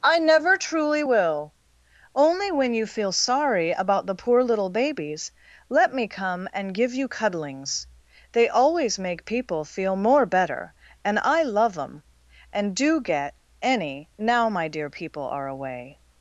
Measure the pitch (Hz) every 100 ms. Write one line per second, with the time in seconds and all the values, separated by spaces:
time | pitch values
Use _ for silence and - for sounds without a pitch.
0 | - 339 320 311 330 381 - 320 302 302
1 | 285 233 170 151 151 _ _ _ _ _
2 | _ 262 302 359 403 302 262 226 220 -
3 | 202 175 - 262 294 196 165 175 190 196
4 | - 190 - 247 254 220 190 202 285 277
5 | 151 151 - _ - - _ 269 - 262
6 | 214 - 190 180 190 196 196 190 247 254
7 | 269 - 220 170 147 135 139 - - -
8 | _ - _ 233 233 226 277 339 247 196
9 | 185 175 - 233 254 165 151 - 190 190
10 | 208 285 208 185 175 135 - _ - -
11 | 202 208 - 320 294 208 226 170 135 151
12 | _ _ _ - - 202 202 185 285 320
13 | 233 151 143 _ _ _ 247 247 151 139
14 | 156 - 214 240 226 190 160 156 147 -
15 | 160 151 131 139 139 135 135 123 127 143
16 | _ _